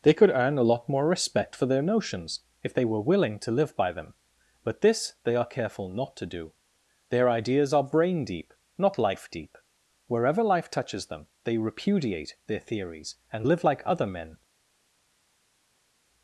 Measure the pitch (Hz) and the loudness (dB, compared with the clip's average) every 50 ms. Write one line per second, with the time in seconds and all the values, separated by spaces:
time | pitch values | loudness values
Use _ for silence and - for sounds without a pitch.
0 | - 147 156 - 220 190 147 131 123 135 147 139 120 113 117 120 - - 139 135 | 6 4 8 8 6 6 6 4 2 2 2 4 4 4 4 2 0 -2 0 0
1 | 143 160 180 - - - _ - 113 - - - 143 123 131 135 143 180 220 226 | 2 2 0 0 -2 -2 _ -2 -2 -2 -2 -2 0 0 2 0 2 2 0 0
2 | - - - 92 82 80 - - _ _ _ _ - - - - 127 113 110 107 | 0 -2 -8 -8 -8 -10 -12 -12 _ _ _ _ -10 -4 -2 0 0 0 0 0
3 | 104 139 185 202 170 110 107 104 - 123 117 135 156 - - - 95 90 82 85 | 2 2 2 2 2 0 -2 -6 -4 -2 0 0 0 0 0 0 0 0 0 -6
4 | - - - _ _ _ _ _ _ _ _ _ _ 113 107 - - 214 226 - | -12 -14 -20 _ _ _ _ _ _ _ _ _ _ -6 -2 4 4 4 4 2
5 | - - - _ _ 117 117 120 120 - - 131 113 104 - - 98 92 92 110 | -6 -10 -12 _ _ 0 0 0 -2 -2 -4 -6 -6 -6 -6 -8 -10 -8 -6 -6
6 | 135 - _ - 104 87 90 87 80 80 _ _ _ _ _ _ _ _ _ _ | -6 -6 _ -12 -10 -10 -8 -10 -12 -12 _ _ _ _ _ _ _ _ _ _
7 | _ _ 127 123 123 123 117 117 110 123 131 143 147 135 151 143 131 131 - 156 | _ _ 0 2 2 2 2 0 0 0 2 2 2 2 2 0 0 2 2 2
8 | 170 185 185 165 123 95 92 82 - _ _ _ _ _ _ - - - - - | 2 2 0 -2 -4 -4 -6 -8 -10 _ _ _ _ _ _ 0 0 0 2 2
9 | 113 98 95 - - - - 87 76 - - - _ _ _ _ _ _ _ _ | 0 0 0 -4 -10 -14 -12 -14 -14 -14 -20 -20 _ _ _ _ _ _ _ _
10 | _ _ 120 117 120 131 160 220 226 214 185 170 - - - 143 127 - - 98 | _ _ 0 2 2 2 2 2 2 2 2 0 0 -4 -6 -6 -6 -4 -8 -10
11 | - _ 85 76 73 _ _ _ _ 117 117 113 110 110 - - - 196 202 196 | -10 _ -12 -14 -14 _ _ _ _ -2 -2 0 -2 -4 -6 -2 -2 0 0 0
12 | 143 113 92 80 73 - - _ _ - 107 92 - - 117 104 95 87 82 78 | 0 -2 -4 -4 -8 -12 -16 _ _ -8 -8 -8 -6 -6 -6 -6 -6 -8 -12 -14
13 | 76 - - _ _ _ - 110 113 135 175 170 - 165 - - - - 175 170 | -16 -16 -18 _ _ _ -8 -4 0 0 0 2 2 0 0 0 -2 -4 -2 -2
14 | 135 101 92 87 80 80 80 _ _ _ _ _ _ _ _ _ _ _ _ _ | -2 -6 -4 -10 -12 -14 -16 _ _ _ _ _ _ _ _ _ _ _ _ _
15 | _ _ _ _ _ _ _ _ _ _ _ _ _ _ _ _ _ _ _ _ | _ _ _ _ _ _ _ _ _ _ _ _ _ _ _ _ _ _ _ _
16 | _ _ _ _ | _ _ _ _